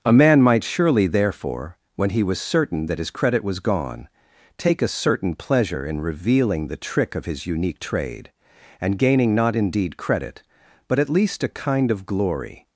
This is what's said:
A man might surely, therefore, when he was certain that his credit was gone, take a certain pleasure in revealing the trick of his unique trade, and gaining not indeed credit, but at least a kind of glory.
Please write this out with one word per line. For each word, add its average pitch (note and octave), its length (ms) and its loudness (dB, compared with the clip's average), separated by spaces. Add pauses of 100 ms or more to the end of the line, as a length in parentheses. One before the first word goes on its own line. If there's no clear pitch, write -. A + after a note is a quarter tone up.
A A2+ 80 4
man D3 300 8
might A#2+ 220 4
surely, C#3 420 2
therefore, E2 720 -2 (180)
when G2 140 -2
he G#2+ 140 0
was F#2 180 -2
certain E2+ 460 -2
that D#2+ 100 -2
his D#2+ 140 -6
credit B2 320 0
was F#2+ 160 -4
gone, C#2 480 -4 (500)
take F3 240 0
a A#2+ 60 0
certain F#2+ 480 -2
pleasure F2 500 -2
in D2+ 160 -4
revealing F2 680 0
the C#2+ 100 -8
trick - 360 -4
of E2 120 -6
his D2+ 200 -8
unique E2+ 340 -4
trade, B1 520 -8 (480)
and G2 180 -2
gaining B2+ 380 4
not A#2 200 0
indeed G2 420 -2
credit, C2+ 440 -4 (460)
but B2+ 100 0
at C#3+ 120 0
least F#3+ 340 0
a C3 40 -2
kind C3+ 440 0
of F#2+ 160 -4
glory. D#2+ 580 -4 (100)